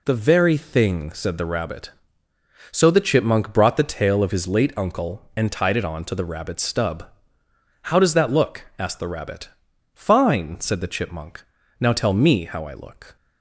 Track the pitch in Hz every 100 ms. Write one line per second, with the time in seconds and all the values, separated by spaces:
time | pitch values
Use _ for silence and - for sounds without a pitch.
0 | - 123 110 175 175 151 - 131 107 87
1 | 76 - 101 85 82 85 80 65 - _
2 | _ _ _ _ _ _ - - 160 185
3 | 196 127 110 113 104 - 110 139 147 -
4 | 101 101 95 95 90 104 139 - 95 87
5 | 85 95 - - 110 - 95 101 92 80
6 | 82 95 85 80 82 85 - - 107 80
7 | - _ _ _ _ _ _ _ - 170
8 | 185 160 131 143 135 - - - 95 -
9 | 87 82 - 85 - _ _ _ _ _
10 | - 233 262 120 76 90 - 92 90 -
11 | 85 85 78 - _ _ _ _ 120 117
12 | 107 98 156 110 82 82 76 65 - _
13 | - _ _ _